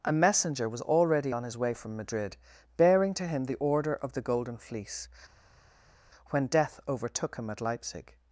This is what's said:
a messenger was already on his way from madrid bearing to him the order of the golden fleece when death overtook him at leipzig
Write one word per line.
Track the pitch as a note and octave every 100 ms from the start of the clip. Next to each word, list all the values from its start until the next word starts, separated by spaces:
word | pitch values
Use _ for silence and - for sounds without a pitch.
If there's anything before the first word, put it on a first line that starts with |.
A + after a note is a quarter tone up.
a | -
messenger | D#3 F3+ G3+ E3+ C3 A2+
was | A#2+
already | - D#3+ E3+ D3+ C#3
on | A#2+
his | A#2+ A#2
way | B2
from | A#2 A2+ A2
madrid | G#2 A2 G2+ - - - _ -
bearing | E3+ F#3+ G3
to | F#3+ F3
him | D3 C3
the | C3
order | C#3+ D3 D3+
of | D3 C3+
the | C3+
golden | B2 A#2+ B2 A#2
fleece | - A2+ G2+ - - - - _ _ - _ _ _ - _ - _
when | C#3+ C3
death | D#3+ D3 - -
overtook | B2+ A#2 - D#3 -
him | A2
at | G#2+
leipzig | A2+ A#2+ - E2+ - _ _